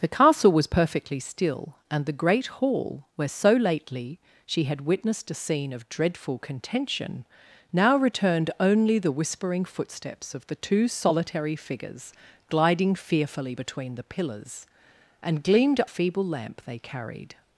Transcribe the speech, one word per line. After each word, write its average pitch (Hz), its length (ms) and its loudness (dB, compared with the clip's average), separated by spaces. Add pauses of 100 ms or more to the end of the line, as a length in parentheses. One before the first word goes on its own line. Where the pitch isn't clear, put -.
The - 160 -4
castle 277 340 8
was 156 140 4
perfectly 156 540 0
still, - 580 -4 (140)
and 147 160 -2
the 147 140 -6
great 196 260 2
hall, - 600 -4 (100)
where 147 100 -2
so 208 260 4
lately 156 680 -2 (280)
she - 160 0
had 139 180 -2
witnessed 196 480 -2
a 156 60 -6
scene 143 360 -4
of 120 180 -12
dreadful 156 500 -2
contention, - 840 -6 (480)
now 214 260 4
returned 180 520 2 (100)
only 214 380 4
the 180 140 0
whispering 180 520 -4
footsteps - 680 -10
of 135 140 -14
the 151 80 -6
two 214 320 2
solitary 160 680 0
figures - 580 -10 (360)
gliding 170 460 4
fearfully 147 580 -2
between 127 460 -8
the 120 80 -10
pillars, 127 640 -8 (540)
and 156 220 -2
gleamed 254 440 4
feeble 180 380 -2
lamp 123 400 -6
they 120 140 -10
carried. 110 560 -12 (220)